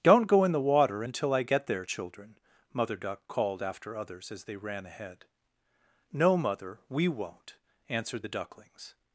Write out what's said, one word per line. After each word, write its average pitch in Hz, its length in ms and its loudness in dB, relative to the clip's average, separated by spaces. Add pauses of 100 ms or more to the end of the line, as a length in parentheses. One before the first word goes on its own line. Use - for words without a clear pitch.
"Don't 220 220 10
go 196 180 6
in 185 80 2
the 151 100 0
water 135 420 4
until 131 320 -2
I 131 80 2
get 139 240 0
there, 95 180 -4
children," 101 560 -12 (340)
Mother 113 220 -2
Duck 98 320 -8
called 98 360 -2
after 98 340 -8
others 95 340 -12
as 101 140 -12
they 107 120 -10
ran 101 300 -10
ahead. 92 380 -14 (880)
"No, 175 240 4
mother, 101 520 -4
we 160 200 0
won't," 104 480 -8 (320)
answered 113 340 -6
the 107 80 -10
ducklings. - 680 -12 (180)